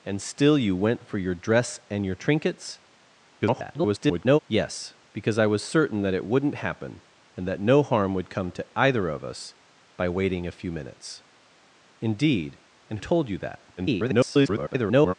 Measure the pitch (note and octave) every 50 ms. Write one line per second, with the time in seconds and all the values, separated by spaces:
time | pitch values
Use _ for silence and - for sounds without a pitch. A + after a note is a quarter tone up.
0 | _ G2+ G2 G2 - - - - C#3+ D3 D3+ C#3+ A#2+ G2+ F#2 F2+ G2+ A2 B2 -
1 | - - - G#2 F2+ F#2 F2+ E2+ - G#2+ A2 A#2+ B2 - - - _ _ G#2 G#2
2 | G2+ F#2+ F#2+ - - - D3 D#3 - F#3 F3 - - - - - _ _ _ _
3 | _ _ _ _ _ _ _ _ A2 G#2 - - - - - D3 F3 G#2 G2+ -
4 | - C#3+ F2 E2+ - A#2+ C#3+ D3+ _ _ A2 G2+ D#2 - - - - - - _
5 | _ _ _ A2+ - A#2 G#2+ A2+ A2 G#2+ G#2+ G#2 - - - D#3+ D#3 - G#2+ G#2
6 | G2 G2 F#2 F2+ - F#2 A#2 C#3 C#3 D3 - - - F#2 E2 - - C2 G#1+ -
7 | _ _ _ _ _ _ _ - F#2 F#2 F#2 E2+ G2+ A2+ C3+ D3 C#3 - C3 A2
8 | G2 F#2+ G2 F#2 F2+ - - - F#2+ F2+ - - - _ _ G#2+ B2+ C3+ C3 A2+
9 | F#2 E2 D2+ C2 C2 B1+ - - - - - _ _ _ _ _ _ _ _ -
10 | F2+ F2+ F2 F#2+ F#2+ F#2+ F#2 F2 F2 F2 - - - F#2 E2+ D#2+ C#2 A#1+ - _
11 | - - - - _ _ _ _ _ _ _ _ _ _ _ _ _ _ _ _
12 | A#2+ A2+ G#2+ G#2 C#3+ D#3+ C3+ F#2 D2+ C#2 C2 - _ _ _ _ _ _ G#2+ G#2
13 | - - F3 E3+ D3+ A2+ F#2+ D#2 - - - - - - _ - F#2 - A#2 F2
14 | G#2+ B2+ E3 A#2+ B2+ - - C#3+ C#3 - - - - - - C3 A#2 F#2+ A2 C3+
15 | D3+ - -